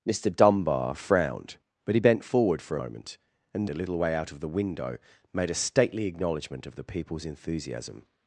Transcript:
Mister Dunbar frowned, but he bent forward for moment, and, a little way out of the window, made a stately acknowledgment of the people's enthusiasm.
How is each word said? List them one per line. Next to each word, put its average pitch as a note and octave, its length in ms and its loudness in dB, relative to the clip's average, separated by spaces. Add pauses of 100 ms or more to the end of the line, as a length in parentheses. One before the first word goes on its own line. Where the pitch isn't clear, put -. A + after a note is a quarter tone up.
Mister G#2+ 280 0
Dunbar D#2+ 640 4
frowned, C#2+ 640 0 (280)
but G#2 80 0
he A2 80 4
bent A2+ 240 6
forward G#2 400 2
for D2+ 160 -6
moment, A1+ 380 -10 (380)
and, G#2 160 -2
a D2 40 -6
little F2+ 220 -4
way E2+ 180 0
out D#2+ 180 -4
of C#2+ 80 -16
the D#2+ 80 -6
window, D#2 500 -4 (340)
made F2+ 180 -2
a E2+ 40 -2
stately A2 500 0
acknowledgment E2 640 -6
of - 80 -14
the - 100 -14
people's D#2+ 400 -8
enthusiasm. C#2+ 840 -10 (180)